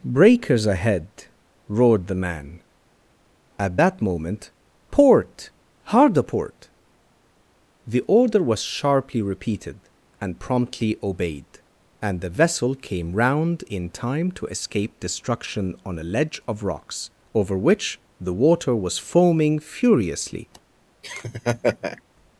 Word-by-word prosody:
"Breakers 150 - +6
ahead!" 100 -2 -1 0.4
roared 110 -4 +4
the 95 - -4
man 85 -3 -7 1.0
at 95 -3 -3
that 185 - +3
moment 90 +1 -4 0.4
"port! 285 -2 +5 0.4
hard 280 +7 +6
a - - +5
port!" - - -7 1.1
The 125 +1 -1
order 220 0 +4
was 110 - 0
sharply 135 -5 0
repeated, 100 +2 -7 0.3
and 95 -4 -7
promptly 125 -3 -2
obeyed, 85 -8 -6 0.4
and 100 -5 -4
the 90 - -6
vessel 135 - +2
came 90 -9 -7
round 150 +9 +1
in 90 -3 -7
time 140 - -3
to - - -8
escape 105 +1 -5
destruction 95 -4 -4
on 90 -3 -8
a 80 - -10
ledge 145 - -2
of 110 -2 -6
rocks, 95 -6 -6 0.2
over 100 -3 0
which - - +1 0.2
the 90 0 -5
water 135 - +3
was 95 -3 -2
foaming 155 - +3
furiously. 155 - 0
110 Hz, 115 wpm, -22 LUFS, 95-150 Hz, 1.1 s, Breakers